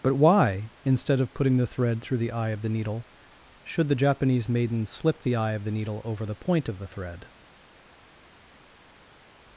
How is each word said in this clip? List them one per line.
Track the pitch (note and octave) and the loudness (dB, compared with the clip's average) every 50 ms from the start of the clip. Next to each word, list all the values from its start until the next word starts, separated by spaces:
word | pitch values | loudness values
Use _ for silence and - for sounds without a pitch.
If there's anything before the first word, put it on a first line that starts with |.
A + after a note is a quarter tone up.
| - | 0
But | C3 C#3 | 0 4
why, | C#3 D3 D#3+ G3 G#3 D3+ G#2+ F#2+ G2 A2 A2+ - - - | 6 6 6 6 6 4 4 2 -2 -6 -10 -14 -4 0
instead | C3+ C3 B2 - - C#3 B2+ | 2 2 2 2 0 2 2
of | C3 A#2+ - | 2 -2 -2
putting | - C#3 C3+ C3 | 0 2 2 4
the | B2+ B2 | 2 2
thread | - - - B2 A#2 A#2 A2+ | 0 0 0 0 0 0 -2
through | - - C3 A#2 | -2 -4 -2 -2
the | A#2 A2+ | 0 -2
eye | A#2 A#2 A2+ A2 | -2 -4 -4 -4
of | A2 G#2 | -4 -4
the | A2 A2 | -4 -2
needle, | A2 A2 G#2+ A2 G#2+ A#2 A#2 - - - - - - - - - - - - | -2 -2 -2 -4 -6 -6 -8 -12 -20 -20 -20 -20 -20 -20 -20 -20 -20 -20 -16
should | - - - D#3+ C#3+ | -6 -2 -2 0 0
the | D3 | 2
Japanese | B2 C#3 C#3+ C#3 - C#3+ C3 B2+ B2 A2 A2+ | 2 4 2 2 2 2 2 2 2 2 0
maiden | A#2 A#2+ A#2+ A2 A#2 A2+ G#2+ | 0 0 0 0 0 -2 -2
slip | - - - - D#3+ D3+ - | -4 -6 -2 -2 -2 -2 0
the | - B2+ A#2+ | -2 -2 0
eye | A2+ A2 A2 | 0 0 -2
of | G#2+ G#2+ G#2 | -2 -4 -4
the | A2 | -4
needle | G#2+ G#2+ G#2+ G#2+ G#2 G#2 - | -4 -4 -4 -4 -6 -8 -6
over | A#2 A2 G2+ A2+ | -8 -6 -6 -6
the | G#2 G#2+ | -8 -8
point | - - - F3+ E3 - - | -6 -2 0 0 0 0 -4
of | G2+ F#2 | -8 -8
the | G2 | -12
thread? | - - G2+ F2+ F2 F2 - - - - - - - - - - - - - - - - - - - - - - - - - - - - - - - - - - - - - - - - - - - - - - - - | -12 -10 -10 -10 -10 -12 -14 -18 -20 -20 -20 -20 -20 -20 -20 -20 -20 -20 -20 -20 -20 -20 -20 -20 -20 -20 -20 -20 -20 -20 -20 -20 -20 -20 -20 -20 -20 -20 -20 -20 -20 -20 -20 -20 -20 -20 -20 -20 -20 -20 -20 -20 -20 -20